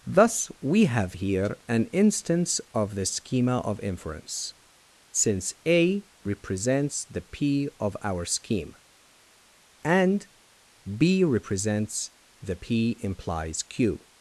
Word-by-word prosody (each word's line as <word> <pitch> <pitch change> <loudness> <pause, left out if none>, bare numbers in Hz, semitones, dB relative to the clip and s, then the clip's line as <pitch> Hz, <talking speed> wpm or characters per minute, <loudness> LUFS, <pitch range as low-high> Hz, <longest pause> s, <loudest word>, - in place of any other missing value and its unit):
Thus 225 +4 +5
we 195 +11 +5
have 110 - 0
here 95 +2 -2
an' 115 -1 +2
instance 175 -4 +3
of 105 -3 -1
the 95 -1 -3
schema 125 +5 +1
of 105 -2 -4
inference, 95 -3 -6 0.6
since 95 -5 +2
A 175 +4 +4 0.2
represents 100 +8 -1
the - - -8
p 140 0 -1
of 105 -2 -2
our 90 -4 -3
scheme, 85 - -2 1.1
and 190 +4 +4 0.7
B 185 - +5
represents 105 - -1 0.3
the" - - -5
p 115 -1 0
implies 85 -5 -4
q." - - -2
115 Hz, 110 wpm, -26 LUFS, -, 1.1 s, Thus